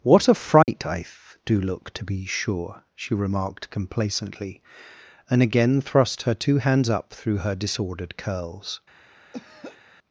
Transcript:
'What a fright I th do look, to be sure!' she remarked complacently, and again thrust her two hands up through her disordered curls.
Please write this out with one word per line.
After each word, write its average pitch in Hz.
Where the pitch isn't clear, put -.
'What 156
a 247
fright -
I 170
th -
do 107
look, 92
to -
be 95
sure!' 87
she -
remarked 98
complacently, 101
and 127
again 123
thrust -
her 120
two 143
hands 131
up 107
through 107
her 101
disordered 92
curls. 92